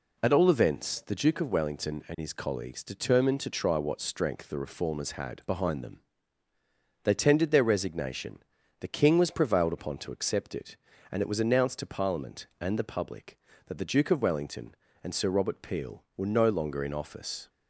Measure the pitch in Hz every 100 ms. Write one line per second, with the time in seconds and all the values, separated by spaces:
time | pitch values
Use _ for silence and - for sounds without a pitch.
0 | _ _ 120 143 180 131 90 71 - -
1 | - 101 151 160 147 90 76 73 78 76
2 | - 80 78 - - 64 62 - - 98
3 | - 127 135 139 - - 92 80 73 -
4 | - - 80 - - 73 69 - 82 73
5 | 71 - 65 55 - 92 90 73 58 50
6 | _ _ _ _ _ _ _ _ _ _
7 | - 104 147 151 160 151 113 101 95 80
8 | 67 65 - 50 _ _ _ _ - -
9 | 147 170 175 - 135 95 85 82 - 69
10 | - 62 - 101 - - - - _ -
11 | - 95 101 104 113 127 127 - - -
12 | 98 82 62 - - _ 90 107 107 -
13 | 82 55 - _ _ - _ 73 87 139
14 | 147 156 107 76 73 - 57 _ _ _
15 | 87 - 98 98 98 - - 87 65 53
16 | _ - 98 110 113 95 78 71 71 73
17 | 73 - - - - _